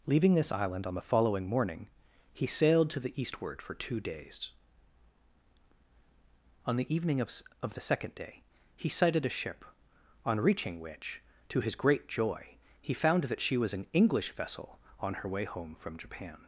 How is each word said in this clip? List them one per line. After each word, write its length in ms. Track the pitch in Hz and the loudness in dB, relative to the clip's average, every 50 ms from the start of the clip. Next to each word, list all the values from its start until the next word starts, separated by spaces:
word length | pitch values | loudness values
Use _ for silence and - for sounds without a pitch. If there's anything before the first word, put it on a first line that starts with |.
| _ | _
Leaving 260 | - 139 156 165 190 185 | 4 4 6 8 8 6
this 180 | 165 147 - | 6 4 2
island 360 | - 98 101 95 90 92 98 | 2 0 0 -2 -2 -4 -4
on 80 | 95 90 | -4 -4
the 60 | 90 | -4
following 440 | - - 127 113 113 113 101 95 92 | 0 4 4 6 6 4 2 0 -2
morning, 420 | 92 110 131 117 90 82 82 101 - - - _ _ _ - _ _ - | 0 0 0 0 0 -2 -8 -12 -16 -20 -20 _ _ _ -20 _ _ -6
he 140 | - 139 | -4 -2
sailed 420 | 123 - - 160 151 165 165 165 156 | 0 2 4 4 6 6 6 4 2
to 100 | - 143 | 0 -4
the 140 | 123 127 - | -6 -6 -4
eastward 460 | - 123 - - - 98 80 69 - | -4 -6 -6 -6 -8 -8 -8 -8 -10
for 140 | - - 85 | -10 -12 -10
two 240 | - - - 123 110 | -10 -6 -6 -6 -4
days. 500 | 101 90 80 76 69 - - - - - - _ _ _ _ _ _ _ _ _ - - _ _ _ _ _ _ _ _ _ _ _ _ _ _ _ _ _ _ _ _ _ _ _ _ _ _ _ _ _ _ _ | -4 -6 -8 -8 -12 -14 -12 -12 -12 -12 -14 _ _ _ _ _ _ _ _ _ -20 -20 _ _ _ _ _ _ _ _ _ _ _ _ _ _ _ _ _ _ _ _ _ _ _ _ _ _ _ _ _ _ _
On 120 | - 120 | -2 0
the 160 | 123 127 - | 0 0 0
evening 280 | 156 165 170 170 143 131 | -2 0 0 0 0 0
of 80 | 117 - - - - - _ _ | 0 -2 -2 -6 -6 -8 _ _
of 120 | - 113 - | -8 -8 -6
the 60 | - | -6
second 340 | - - 147 - - - _ | 0 0 0 0 -2 -12 _
day 280 | - 85 - - - _ _ _ _ _ _ _ | -12 -14 -14 -14 -20 _ _ _ _ _ _ _
he 120 | _ - 165 | _ -2 0
sighted 360 | - - 180 170 160 160 135 | 2 4 4 4 2 2 -2
a 100 | 123 - | -2 -4
ship, 300 | - - 95 85 - - - _ _ _ _ _ _ _ _ _ _ _ | -4 -8 -8 -10 -10 -18 -20 _ _ _ _ _ _ _ _ _ _ _
on 140 | 131 110 107 | -2 0 4
reaching 400 | 107 185 202 - - 101 85 85 | 4 4 2 2 -2 -8 -8 -8
which, 420 | 82 80 78 - - - - - _ - _ _ _ _ | -12 -12 -14 -12 -14 -14 -14 -14 _ -20 _ _ _ _
to 100 | - 135 | -4 -2
his 160 | 110 113 - | -2 -2 -4
great 320 | - - 139 143 135 - | 2 2 2 2 2 0
joy, 480 | - - - 110 110 85 78 - - - - _ _ _ _ | -8 -4 -2 -2 -2 -4 -8 -12 -20 -20 -20 _ _ _ _
he 120 | _ - | _ -6
found 320 | 127 - - 156 170 180 151 | -4 2 2 4 4 2 2
that 160 | 117 123 - | 0 -4 -2
she 160 | - - 135 | -2 0 2
was 160 | 123 117 98 | 2 2 0
an 140 | - 95 95 _ | -2 -4 -8 _
English 380 | - 165 220 208 151 107 - - | 4 6 6 6 4 0 -2 -4
vessel 460 | - - 87 - - - - - - _ _ - - - | -8 -6 -6 -6 -6 -8 -10 -16 -18 _ _ -20 -10 -6
on 140 | - 98 95 | -4 -4 -4
her 140 | - - 98 | -4 -6 -6
way 160 | 95 98 104 | -4 -4 -4
home 300 | - - 92 85 80 80 | -6 -6 -10 -10 -10 -14
from 200 | - - 85 80 | -12 -10 -12 -10
Japan. 400 | 80 - - - - 101 85 78 - - | -10 -14 -14 -14 -14 -14 -14 -14 -16 -20